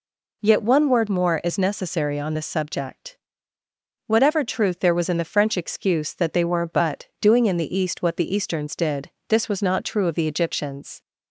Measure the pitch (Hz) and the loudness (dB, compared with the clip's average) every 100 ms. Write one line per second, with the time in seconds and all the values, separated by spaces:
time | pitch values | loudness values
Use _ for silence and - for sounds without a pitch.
0 | _ _ _ _ 208 214 208 269 302 247 | _ _ _ _ 2 4 4 2 4 2
1 | 214 185 180 165 170 180 185 202 175 165 | 2 0 0 0 -2 0 -2 -2 -4 -2
2 | 147 143 147 156 - 165 151 - 135 - | -2 -2 -2 -4 -4 -4 -4 -6 -8 -12
3 | - _ _ _ _ _ _ _ _ _ | -20 _ _ _ _ _ _ _ _ _
4 | - 220 277 302 247 - 202 175 180 170 | 0 4 4 2 -4 0 0 2 2 2
5 | 175 170 165 208 214 - - - 196 165 | 0 -2 0 0 2 -2 -6 -4 0 0
6 | 151 - 165 185 170 175 170 147 165 135 | -2 -2 0 0 0 0 0 0 0 -2
7 | - _ 208 240 233 175 165 190 185 - | -14 _ 4 4 2 0 -2 -2 -2 -2
8 | 170 - 160 202 - 160 151 - 160 143 | -2 0 -2 -2 -2 -4 -4 -4 -2 -2
9 | 135 _ _ 226 - 196 196 185 - 214 | -8 _ _ 0 0 -2 0 -2 -2 -2
10 | 180 160 156 147 170 - 143 139 - - | 0 0 -2 -2 -2 -2 -6 -8 -14 -20
11 | _ _ _ | _ _ _